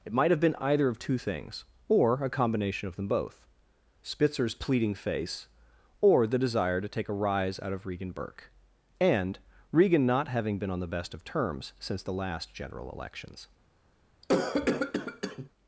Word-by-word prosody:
It - - -11
might 135 +8 +5
have 175 - +5
been 165 -1 +4
either 145 +1 +3
of 120 -3 -1
two 130 +2 -1
things, 125 - -6 0.2
or 125 +4 +5
a 135 - 0
combination 105 -6 0
of 90 - -10
them 100 0 -5
both - - -2 0.6
Spitzer's 145 -7 0
pleading 120 -5 +1
face, 95 - -5 0.5
or 195 - +7
the 130 +4 +1
desire 105 -8 +1
to 105 - -6
take 105 0 -5
a - - -1
rise 100 -2 0
out 95 0 -5
of 95 0 -9
Regan 90 0 -7
Burke - - -12 0.4
and 105 - +3 0.3
Regan 170 -3 +6
not 130 +4 +2
having 110 -5 -1
been 100 -1 -4
on 90 -1 -3
the 90 - -5
best 85 0 -6
of - - -14
terms - - -4
since 95 -1 -5
the 95 - -6
last 95 -3 -5
general - - -10
elections. - - -12
110 Hz, 165 wpm, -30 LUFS, 95-130 Hz, 0.6 s, or